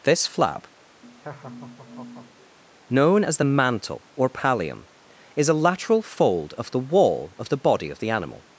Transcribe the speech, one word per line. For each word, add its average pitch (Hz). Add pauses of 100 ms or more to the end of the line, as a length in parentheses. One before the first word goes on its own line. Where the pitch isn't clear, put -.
This 160
flap, - (2250)
known 160
as -
the 147
mantle 135 (100)
or 131
pallium, 87 (480)
is 151
a 165
lateral 180
fold 87
of -
the 127
wall 127
of -
the 143
body 107
of 71
the 107
animal. 80 (140)